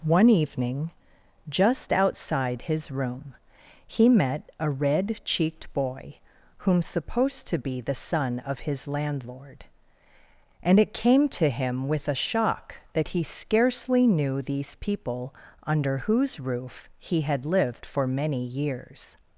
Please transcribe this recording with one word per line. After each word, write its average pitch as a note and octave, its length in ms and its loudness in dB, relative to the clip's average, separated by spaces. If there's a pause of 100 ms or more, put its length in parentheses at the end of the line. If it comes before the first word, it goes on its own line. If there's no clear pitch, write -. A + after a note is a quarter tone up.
One F3 280 6
evening D3 580 0 (580)
just G3 460 2
outside C3 680 0
his D#3 260 -4
room C3 460 -6 (500)
he A3+ 240 4
met D3+ 400 2 (100)
a D#3+ 80 -2
red D3 560 0
cheeked - 520 -2
boy C3+ 400 -4 (420)
whom F3+ 240 4
supposed - 680 -2
to D#3+ 120 -2
be B2+ 220 -6
the C3+ 120 -4
son B2+ 500 -2
of C#3 180 -6
his C#3+ 260 -4
landlord, C#3 800 -6 (1000)
and F#3+ 160 6
it - 140 2
came C4+ 360 4
to D3+ 220 2
him B2+ 360 -2
with D3 200 -2
a C#3+ 80 0
shock - 600 -2 (160)
that D#3 160 0
he F3 120 0
scarcely B3 840 2
knew C#3 340 2
these C#3 340 -6
people B2+ 600 -6 (320)
under C#3 320 2
whose A#3 420 0
roof B2+ 580 -6
he D#3+ 260 -2
had C#3 220 -2
lived D3 400 0
for C3+ 220 -2
many C3+ 380 -2
years. C3 720 -6 (200)